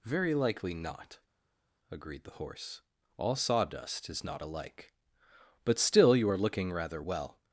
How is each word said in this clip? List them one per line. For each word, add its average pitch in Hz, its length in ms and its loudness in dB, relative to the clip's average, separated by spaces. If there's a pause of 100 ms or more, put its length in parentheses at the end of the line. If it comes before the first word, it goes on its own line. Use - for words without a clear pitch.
"Very 160 300 0
likely 113 400 0
not," - 460 -10 (680)
agreed 76 360 -12
the - 120 -18
Horse. - 460 -10 (340)
"All 120 180 2
sawdust - 720 -2
is - 160 -8
not 85 180 -8
alike. - 520 -10 (720)
But 117 140 2
still 147 360 8
you 113 140 4
are 98 100 2
looking 95 360 -2
rather 82 280 -4
well." 76 400 -6 (140)